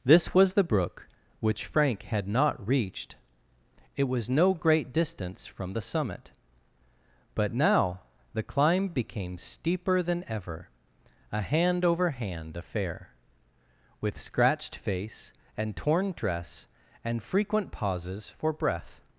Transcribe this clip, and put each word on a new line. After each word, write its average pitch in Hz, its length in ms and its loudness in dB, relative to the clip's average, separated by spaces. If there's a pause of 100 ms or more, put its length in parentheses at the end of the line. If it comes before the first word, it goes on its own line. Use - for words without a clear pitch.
This 156 300 6
was 185 200 6
the 202 100 4
brook 101 460 0 (320)
which 110 260 0
Frank 143 380 0
had 98 240 -2
not 120 380 0
reached. 113 500 -2 (840)
It 139 80 0
was 123 240 -2
no 175 240 4
great 156 400 2
distance 95 520 -2
from 92 280 -6
the 110 80 -2
summit. 127 500 -4 (1040)
But 104 180 0
now 123 480 2 (320)
the 110 100 -2
climb 175 440 2
became 104 500 -4
steeper 180 640 -2
than 175 260 -2
ever 92 420 -6 (600)
a 107 100 -2
hand 175 440 2
over 170 260 2
hand 87 440 -6
affair, 92 540 -4 (920)
with 107 180 -2
scratched - 560 0
face - 580 -6 (240)
and 110 180 -2
torn 180 380 0
dress 87 520 -4 (380)
and 117 180 -2
frequent 208 500 0
pauses 92 580 -4
for 156 220 -4
breath. 113 500 -4 (160)